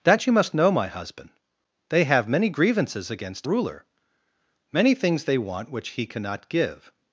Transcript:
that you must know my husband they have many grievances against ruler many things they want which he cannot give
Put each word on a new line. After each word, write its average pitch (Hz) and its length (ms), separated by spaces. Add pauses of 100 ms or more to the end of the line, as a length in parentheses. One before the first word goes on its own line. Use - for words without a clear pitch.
that 202 220
you 254 80
must 214 200
know 160 180
my 117 160
husband 90 420 (600)
they 165 160
have 127 220
many 170 220
grievances 156 600
against 98 360
ruler 139 420 (880)
many 233 220
things 170 300
they 135 140
want 98 320
which 120 200
he 117 160
cannot 101 420
give 123 420 (220)